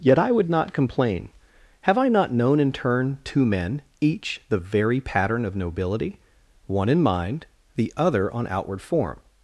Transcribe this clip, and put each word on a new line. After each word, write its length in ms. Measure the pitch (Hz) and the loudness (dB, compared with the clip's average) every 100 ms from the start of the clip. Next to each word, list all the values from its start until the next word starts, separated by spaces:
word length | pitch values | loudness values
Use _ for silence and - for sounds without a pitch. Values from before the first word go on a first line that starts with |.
"Yet 140 | 143 135 | 6 6
I 140 | 220 | 4
would 180 | 240 170 | 2 2
not 240 | 165 - | 0 0
complain. 560 | - 127 - 123 90 - - - - - _ | -2 -2 0 0 -2 -8 -20 -20 -20 -20 _
Have 140 | - 208 | 0 2
I 120 | 262 | 4
not 240 | 214 165 | 2 2
known 260 | 120 123 151 | 2 2 4
in 120 | 139 | 2
turn 480 | - 127 123 131 139 | 0 -2 0 0 -4
two 220 | - 143 | -4 0
men, 380 | 123 98 87 143 _ _ | 2 2 -2 -6 _ _
each 400 | 151 185 - - _ | -2 -2 -8 -12 _
the 80 | 104 | -4
very 420 | 90 104 110 127 | 0 0 2 -2
pattern 460 | - 101 98 117 | -2 -2 0 -2
of 100 | 107 | -2
nobility 640 | 95 87 87 92 110 160 - _ _ _ _ - | -4 -6 -4 -4 -4 -6 -8 _ _ _ _ -4
one 220 | 98 98 | 0 2
in 140 | 160 | 2
mind, 440 | 139 90 87 151 - _ _ - | 2 0 -2 -6 -12 _ _ -4
the 160 | 113 - | -4 0
other 340 | 175 113 98 | 0 0 -2
on 160 | 117 113 | -4 -4
outward 320 | 92 - 95 | -6 -6 -10
form? 400 | - 165 87 58 _ _ | -4 -2 -2 -6 _ _